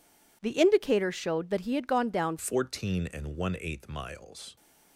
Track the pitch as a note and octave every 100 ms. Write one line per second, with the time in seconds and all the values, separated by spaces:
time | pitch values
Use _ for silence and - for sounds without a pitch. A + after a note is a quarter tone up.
0 | _ _ _ _ A3 C#4 F4+ G#4 - G#3+
1 | F#3 - F3+ D#3+ F3 G3 G3 C#4 B3 B3
2 | A#3+ F#3+ E3 D#3+ - B2+ B2+ - G2+ F#2
3 | E2 D2 D2 D2+ F2+ F2+ E2+ D2+ - D2
4 | B1+ D2 - - - - _ _ _